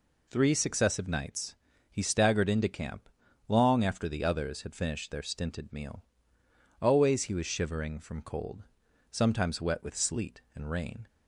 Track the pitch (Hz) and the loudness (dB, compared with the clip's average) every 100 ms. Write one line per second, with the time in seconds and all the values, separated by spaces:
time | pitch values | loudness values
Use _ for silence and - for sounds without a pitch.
0 | _ _ _ 120 139 151 - - 107 - | _ _ _ 2 2 2 -2 2 0 0
1 | 92 80 67 - - - _ _ _ - | -2 -4 -4 -8 -10 -14 _ _ _ -6
2 | 98 - 107 107 98 107 104 - 73 - | -2 4 6 6 4 2 0 -2 -8 -10
3 | _ _ _ _ - 110 127 127 98 - | _ _ _ _ 2 4 6 6 2 0
4 | 85 76 78 78 73 73 - - 85 73 | -4 0 0 0 -2 -6 -12 -4 -4 -4
5 | - 73 - - 85 - 71 76 71 98 | -6 -8 -8 -6 -6 -6 -10 -10 -10 -12
6 | _ _ _ _ _ _ _ _ 113 143 | _ _ _ _ _ _ _ _ 4 6
7 | 143 135 - 92 82 - 85 82 78 78 | 6 4 0 -2 -2 -2 -2 -2 -4 -8
8 | - 78 - 78 - 101 - _ _ _ | -8 -10 -6 -6 -6 -10 -18 _ _ _
9 | _ - 113 113 90 82 82 82 73 - | _ 0 2 2 -2 0 -2 -2 -4 -4
10 | - 98 95 - _ 78 73 87 80 - | -4 -2 -6 -12 _ -10 -4 -4 -4 -10
11 | 113 _ | -18 _